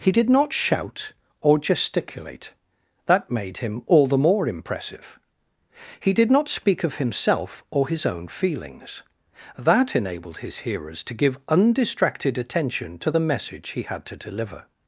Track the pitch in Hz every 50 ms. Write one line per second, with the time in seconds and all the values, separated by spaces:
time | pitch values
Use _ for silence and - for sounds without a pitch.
0 | - 196 180 226 233 226 254 269 294 294 - - - - - 90 78 104 _ -
1 | - - _ _ _ _ _ _ - 151 151 151 151 - 175 - - - - 180
2 | - - - - 82 76 67 - - - _ _ _ _ _ _ _ _ _ _
3 | _ - 175 202 - _ 127 110 101 95 - - 127 107 104 123 - - 185 156
4 | 139 131 139 135 139 165 196 214 170 123 90 80 85 - 92 - - - - -
5 | - - - _ _ _ _ _ _ _ _ _ _ _ _ - - - - _
6 | - 196 190 202 226 220 262 277 302 - - - _ 208 180 - - 151 - -
7 | 139 120 107 - - 214 170 90 90 - - - _ _ - 143 135 - 165 156
8 | - 120 92 85 87 85 - - 185 185 156 110 78 71 67 - - - - -
9 | - _ _ _ _ _ _ - - - - - 120 151 185 240 262 254 - 131
10 | 104 92 90 85 87 87 82 - - 95 - - - 120 107 90 76 78 80 -
11 | - - 120 110 147 139 131 127 _ - 156 175 208 233 226 269 247 - - -
12 | 185 143 - - - 139 120 127 123 - - 170 151 127 - - - 82 87 85
13 | - 160 151 165 165 156 143 - - - 92 76 - - - 135 104 - 101 82
14 | _ - - - - - 98 107 113 101 85 71 - _ _ _ _